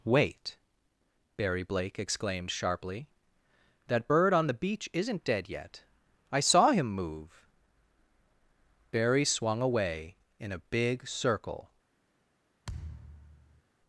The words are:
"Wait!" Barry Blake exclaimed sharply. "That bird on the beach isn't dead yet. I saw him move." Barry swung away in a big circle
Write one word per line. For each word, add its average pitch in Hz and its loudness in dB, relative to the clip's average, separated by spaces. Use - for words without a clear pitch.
"Wait!" 117 0
Barry 92 -2
Blake 95 -4
exclaimed 92 -4
sharply. 92 -4
"That 117 0
bird 180 4
on 160 4
the 135 0
beach 190 -4
isn't 202 -2
dead 101 0
yet. 78 -12
I 135 0
saw 185 6
him 165 4
move." 82 -6
Barry 123 2
swung 110 0
away 95 -2
in 101 -8
a 87 -8
big 123 -2
circle - -4